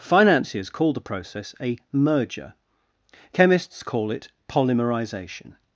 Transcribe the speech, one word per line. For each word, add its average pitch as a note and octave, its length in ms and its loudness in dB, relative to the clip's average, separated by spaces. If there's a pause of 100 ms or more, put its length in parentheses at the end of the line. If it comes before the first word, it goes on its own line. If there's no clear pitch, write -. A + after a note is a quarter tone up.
Financiers E3+ 680 2
call D#3 220 0
the A#2 80 -6
process G2+ 600 -10
a A#2+ 160 -4 (140)
"merger." C#3 640 -2 (800)
Chemists F#3 500 2
call A2 260 -4
it A#2+ 200 -8 (200)
"polymerization." A#2+ 1040 -2 (220)